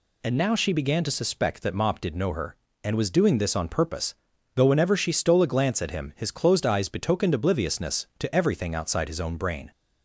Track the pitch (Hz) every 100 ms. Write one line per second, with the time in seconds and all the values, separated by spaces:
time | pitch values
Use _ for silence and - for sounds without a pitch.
0 | _ _ 117 123 196 226 - 160 135 160
1 | 147 - 113 - 92 - 104 92 107 -
2 | 90 80 95 80 76 - _ _ 104 110
3 | 104 160 208 123 101 101 85 - 165 -
4 | - - _ _ _ - 131 143 175 202
5 | - 156 - 180 160 127 135 - 82 85
6 | 69 - 110 - 165 185 131 101 98 -
7 | - 175 190 131 143 170 80 - 78 -
8 | - _ - 175 170 90 87 80 80 85
9 | 78 80 82 82 92 76 64 _ _ _